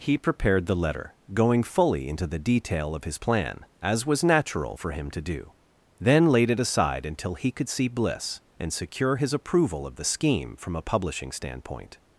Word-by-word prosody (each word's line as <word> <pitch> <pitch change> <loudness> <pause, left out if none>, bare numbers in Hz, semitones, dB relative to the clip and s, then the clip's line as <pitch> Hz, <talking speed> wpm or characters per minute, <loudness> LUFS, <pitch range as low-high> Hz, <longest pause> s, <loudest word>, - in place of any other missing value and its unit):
He 145 0 +2
prepared 100 - +1
the 95 - +1
letter, 85 -4 -3 0.2
going 115 +3 +4
fully 120 - +1
into 75 +5 -4
the 85 0 -5
detail 85 -6 0
of 75 - -9
his - - -6
plan, - - -1 0.2
as 110 +7 0
was 145 -1 +2
natural 160 -4 +3
for - - -6
him 70 -2 -8
to - - -7
do, - - -8 0.4
then 155 +7 +7
laid 120 -4 +6
it 120 - +2
aside 120 -9 +1
until 75 +4 -6
he 130 +9 -2
could 125 - -5
see 130 -2 +1
Bliss 120 -4 -3 0.2
and 80 -1 -4
secure 130 +7 -1
his 145 0 -1
approval 145 - +1
of 65 - -12
the - - -12
scheme - - +1
from 90 - -8
a 80 - -5
publishing 65 -1 -3
standpoint. 65 0 -10
115 Hz, 190 wpm, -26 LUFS, 80-135 Hz, 0.4 s, then